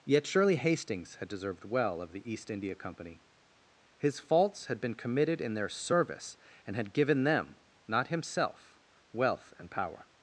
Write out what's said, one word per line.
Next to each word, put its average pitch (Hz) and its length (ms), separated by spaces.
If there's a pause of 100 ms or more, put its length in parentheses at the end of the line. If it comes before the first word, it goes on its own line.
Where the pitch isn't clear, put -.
Yet 143 220
surely 190 280
Hastings 127 640
had 95 100
deserved 95 360
well 101 360
of 85 120
the 98 160
East 110 220
India 98 240
Company. 82 460 (760)
His 143 220
faults 185 480
had 110 140
been 117 140
committed 147 460
in 110 140
their 104 140
service - 680 (300)
and 104 100
had 104 160
given 143 300
them, 123 340 (300)
not 117 220
himself, - 720 (320)
wealth 117 460
and 85 120
power. - 380 (140)